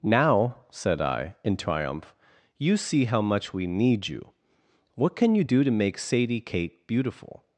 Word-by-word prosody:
"Now," 115 +1 +4
said - - -2
I, 65 0 -3
in - - 0
triumph, 75 0 -4 0.4
"you 180 +9 +2
see 150 -9 +1
how 115 -2 +1
much 105 0 -1
we 95 -1 -4
need 105 +2 +2
you. - - -11 0.6
What 160 +8 0
can 230 -2 +4
you 200 - +4
do 135 -4 +4
to 135 - +2
make 100 -4 0
Sadie 120 -2 0
Kate 85 -4 -6
beautiful?" 120 0 -4
115 Hz, 165 wpm, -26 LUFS, 95-130 Hz, 0.6 s, Now